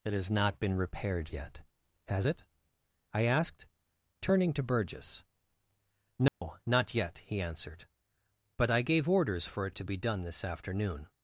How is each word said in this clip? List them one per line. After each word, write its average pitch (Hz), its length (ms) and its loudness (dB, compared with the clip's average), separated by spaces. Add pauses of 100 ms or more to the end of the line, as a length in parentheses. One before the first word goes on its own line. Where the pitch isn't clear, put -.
That 104 100 -2
has 98 180 0
not 104 280 2
been 98 140 2
repaired 92 580 -2
yet, - 280 -8 (480)
has 98 180 0
it?" 147 220 -2 (640)
I 107 120 2
asked, 131 440 0 (540)
turning 185 320 4
to 139 100 -2
Burgess. - 600 -2 (920)
No, 127 380 2 (100)
not 120 280 2
yet," 101 240 -2
he 101 240 -4
answered; 82 420 -6 (720)
but 117 140 2
I 117 100 4
gave 156 300 2
orders 143 360 2
for 98 200 -2
it 95 100 -6
to 101 80 -8
be 95 140 -2
done 101 240 -2
this 85 200 -2
afternoon." 95 680 -4 (140)